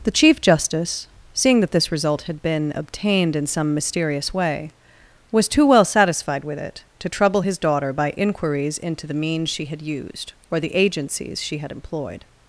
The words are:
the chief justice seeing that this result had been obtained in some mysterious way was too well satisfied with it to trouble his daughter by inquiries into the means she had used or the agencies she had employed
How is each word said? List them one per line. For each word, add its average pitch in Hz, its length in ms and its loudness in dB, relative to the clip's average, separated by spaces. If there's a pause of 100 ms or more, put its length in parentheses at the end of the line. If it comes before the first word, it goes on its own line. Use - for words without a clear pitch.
the 220 80 0
chief 311 300 4
justice - 680 0 (240)
seeing 254 280 4
that 185 100 0
this 165 200 2
result 151 320 -2
had 156 180 -10
been 151 340 -2
obtained 175 600 0
in 147 100 0
some 151 300 0
mysterious 147 580 -2
way 156 400 -4 (580)
was 220 160 4
too 294 180 4
well 247 200 8
satisfied 165 580 2
with 147 140 -8
it - 260 -12 (160)
to - 80 -8
trouble 196 340 2
his 101 180 -2
daughter 143 340 0
by 147 200 -2
inquiries 151 680 -2
into 165 280 -6
the 151 80 -6
means 160 360 -2
she 156 160 -6
had 156 160 -10
used - 500 -10 (180)
or 165 100 0
the 147 140 -6
agencies 175 680 -2
she - 160 -6
had 143 120 -10
employed 131 540 -10 (240)